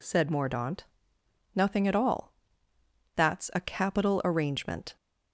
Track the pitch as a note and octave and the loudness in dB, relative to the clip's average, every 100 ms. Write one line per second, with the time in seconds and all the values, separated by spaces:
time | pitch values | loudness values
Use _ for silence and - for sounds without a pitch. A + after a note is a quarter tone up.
0 | - F3 D3+ D3 C3+ B2 B2 F#3+ - _ | 0 0 2 0 0 -2 -4 -6 -12 _
1 | _ _ _ _ _ G3 G3 G3+ G3 G3+ | _ _ _ _ _ 0 2 2 2 2
2 | B3+ - - _ _ _ _ _ _ _ | 2 -2 -6 _ _ _ _ _ _ _
3 | _ - D#3+ F3 - F3+ - - G3 G#3 | _ 2 2 0 -6 -6 -6 -4 -2 0
4 | G3+ G3 F3+ E3 D3 C3+ - - - - | 2 2 0 0 0 -4 -6 -8 -10 -18
5 | _ _ _ | _ _ _